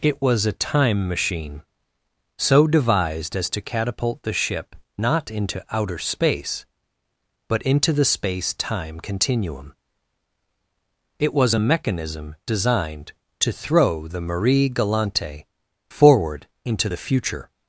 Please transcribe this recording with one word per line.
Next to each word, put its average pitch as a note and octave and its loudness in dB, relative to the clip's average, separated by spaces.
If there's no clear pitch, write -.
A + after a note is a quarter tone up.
It D3 0
was A#2 2
a G#2+ 2
time G#2+ 0
machine, D#2+ -4
so D3 6
devised G2 0
as F#2 -2
to G#2 -6
catapult A#2 -4
the A2 -4
ship - -6
not C#3 -2
into G#2+ -4
outer G2+ -4
space, - -4
but A2+ -2
into C#3+ 2
the C#3+ 2
space F#2 -4
time E2 -6
continuum. F#2 -4
It D3 0
was B2+ 4
a A2 2
mechanism D#2+ -2
designed F#2 -2
to - 2
throw G2 2
the E2+ -6
Marie G#2+ 2
Galante G#2 -2
forward F2 6
into A2+ -2
the F#2 -2
future." - -4